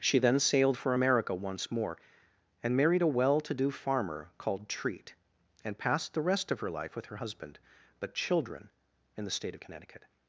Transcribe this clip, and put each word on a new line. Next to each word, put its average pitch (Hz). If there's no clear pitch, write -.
She -
then 123
sailed 135
for 127
America 123
once 95
more, 107
and 123
married 165
a 170
well 139
to 147
do 135
farmer 98
called 104
Treat, -
and 104
passed 139
the 160
rest 185
of 120
her 101
life 80
with 113
her 104
husband 95
but -
children 113
in 107
the 98
State 90
of -
Connecticut. -